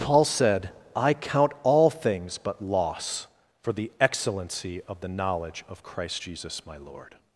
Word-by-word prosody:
Paul 145 +1 +6
said:" 95 -9 +2 0.2
I 145 +2 +4
count 145 0 +2
all 155 +5 +8
things 95 - -3
but 100 +1 -6
loss 95 -1 -2 0.3
for 115 - -2
the 110 +1 -6
excellency 95 -7 0
of 100 -3 -11
the 95 - -7
knowledge 95 -3 -4
of - - -15
Christ - - -6
Jesus 85 -3 -9
my 75 -2 -15
Lord." 70 -1 -17
100 Hz, 155 wpm, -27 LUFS, 90-140 Hz, 0.3 s, all